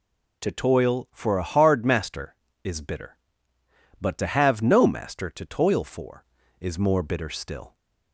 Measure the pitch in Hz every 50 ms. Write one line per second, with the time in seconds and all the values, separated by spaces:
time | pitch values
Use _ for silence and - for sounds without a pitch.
0 | _ _ _ _ _ _ _ _ - 104 - - - 127 131 127 127 123 123 131
1 | - _ _ - - 113 101 92 87 - - 147 156 156 151 120 107 131 127 110
2 | - - - 71 69 - _ _ _ _ _ _ _ 95 85 78 76 - 90 -
3 | - - _ _ _ _ _ _ _ _ _ _ _ _ _ _ _ _ - _
4 | 98 98 82 - 90 87 92 135 147 139 120 107 113 117 180 240 247 101 69 57
5 | - - - - 95 85 _ - 98 _ - - 151 190 196 120 76 - - -
6 | 71 52 - - _ _ _ _ _ _ _ _ 87 92 82 82 101 98 95 92
7 | 82 73 92 78 80 76 - - - - 73 64 52 - _ _ _ _ _ _
8 | _ _